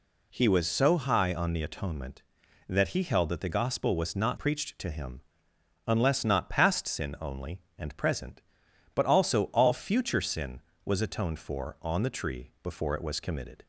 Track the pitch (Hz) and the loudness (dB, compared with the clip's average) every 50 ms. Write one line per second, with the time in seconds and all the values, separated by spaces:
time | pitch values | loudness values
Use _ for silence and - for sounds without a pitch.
0 | _ _ _ _ _ _ - - 127 110 95 90 82 - - - 131 151 175 165 | _ _ _ _ _ _ 0 2 4 6 6 4 2 2 0 4 4 4 4 4
1 | 120 135 123 107 95 90 87 82 85 85 85 82 78 76 - - 107 92 78 71 | 2 0 2 2 2 2 0 0 0 0 0 0 -2 -4 -4 -4 -4 -4 -4 -4
2 | 65 65 - - _ _ _ _ _ _ _ _ _ - 92 98 98 95 - 185 | -6 -8 -12 -14 _ _ _ _ _ _ _ _ _ 0 2 2 2 4 2 -2
3 | 185 - - 92 85 78 85 82 - 90 - 101 90 - - - - 123 95 82 | -2 2 2 2 2 2 0 -2 -2 -2 0 0 0 -2 -4 -2 0 0 2 2
4 | 82 - - 98 107 120 - - - 147 151 147 - - - - - 87 78 78 | 0 -2 0 0 0 0 -2 -2 -2 -2 -2 -2 -6 -10 -10 -8 -8 -6 -6 -6
5 | 69 64 64 65 _ _ _ _ _ _ _ _ _ _ _ _ _ - 113 113 | -6 -8 -10 -12 _ _ _ _ _ _ _ _ _ _ _ _ _ 0 2 4
6 | 120 135 135 - - 113 101 90 - - - - 160 196 180 - - - - - | 4 2 2 0 2 2 2 2 2 0 2 4 4 4 2 -2 -6 -8 -6 -4
7 | 76 71 73 - 78 73 67 67 67 73 90 - _ _ _ - 85 76 - - | -4 -4 -4 -6 -6 -6 -6 -6 -6 -8 -8 -10 _ _ _ -8 -8 -8 -6 -2
8 | - 160 151 - - 62 - - _ _ _ _ _ _ _ _ _ _ _ - | -2 -2 -2 -2 -8 -12 -14 -18 _ _ _ _ _ _ _ _ _ _ _ 0
9 | - - 143 185 180 - - 110 98 - - 113 131 120 127 - - - 202 254 | 4 6 4 4 4 4 2 2 2 2 4 4 4 4 4 0 -2 0 0 0
10 | 240 - - 104 - - - 82 73 65 64 65 _ _ _ _ _ - 101 92 | 0 2 0 0 0 0 -4 -4 -4 -4 -6 -12 _ _ _ _ _ -2 0 0
11 | 104 78 - - 101 82 80 - - - 73 69 65 71 - _ - 80 80 90 | 0 -2 -2 -2 -2 -2 -2 -4 -6 -6 -6 -4 -4 -6 -8 _ -4 -2 0 0
12 | 113 131 - - - 78 65 62 64 - _ _ _ 87 - - 82 73 73 - | 0 0 -2 -4 -4 -4 -4 -6 -10 -14 _ _ _ -8 -4 -2 -2 -2 -2 -2
13 | - 78 76 - - - 82 69 62 58 58 - - | -2 -4 -6 -4 -4 -4 -4 -4 -6 -8 -14 -18 -20